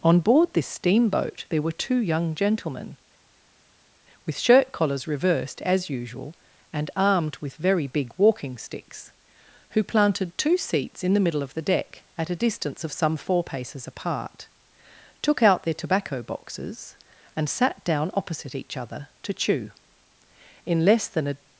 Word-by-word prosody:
On 165 +1 +7
board 275 - +5
this - - +1
steamboat, 210 +4 +1
there 155 -2 +1
were 165 +1 -1
two 250 +10 -1
young 165 -6 0
gentlemen, 205 +6 -2 1.3
with - - -4
shirt 260 +2 +7
collars 140 -5 -1
reversed 160 +4 -1
as 185 -1 +1
usual, 130 +3 -7 0.4
and 150 -1 -3
armed 190 -6 +2
with 140 -3 -7
very 180 -2 +1
big 135 -2 -3
walking 165 - +3
sticks; - - -12 0.6
who 215 -1 +2
planted 200 -5 +2
two 330 +4 +3
seats 215 - -3
in 185 - +3
the 205 - +5
middle 155 -6 +1
of 135 - -15
the 160 - -4
deck, 185 +4 -1 0.2
at 165 +2 -3
a 175 - -2
distance 170 - -2
of 160 - -5
some 155 +1 0
four 175 +2 0
paces 130 0 -8
apart; - - -6 0.7
took 300 -5 +2
out 195 -4 +7
their 165 -1 -1
tobacco 165 -8 -1
boxes; - - -9 0.4
and 155 -1 -1
sat 255 - 0
down 160 0 0
opposite 165 -7 -4
each 135 +1 -8
other, 125 +4 -8 0.2
to - - -3
chew. - - -1 0.9
In 165 -1 +1
less 215 +2 +6
than 155 -3 -2
a 140 - -3
170 Hz, 160 wpm, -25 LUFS, 150-200 Hz, 1.3 s, On